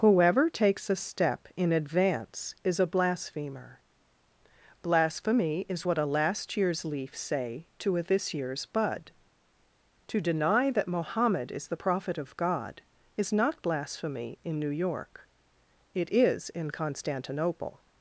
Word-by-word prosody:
Whoever 210 - +7
takes 205 -10 +2
a 195 - +4
step 180 -3 -1
in 175 -1 +2
advance 165 +3 0
is 185 -2 +1
a 185 - +5
blasphemer. 165 -7 -2 1.0
Blasphemy 165 +2 +2
is 180 -2 -4
what 175 -3 +1
a 150 - +2
last 150 +10 0
year's 180 -5 +1
leaf 145 -3 -5
say 130 +2 -4
to 195 -4 +1
a 170 - 0
this 195 +3 +1
year's 135 -2 -4
bud. 220 -1 -2 1.0
To 215 - -1
deny 170 - +3
that 210 -7 +1
Mohammed 180 - 0
is 145 - -7
the 170 - -3
prophet 180 0 -1
of 140 -3 -9
God 175 +1 -2 0.3
is 205 0 -1
not 235 +9 +2
blasphemy 145 -6 -4
in 160 -3 -3
New 150 -1 -1
York. 170 +2 -4 0.7
It 175 -1 -2
is 245 +3 +4
in 165 -3 -5
Constantinople. 150 +1 -4
170 Hz, 135 wpm, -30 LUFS, 150-190 Hz, 1.0 s, Whoever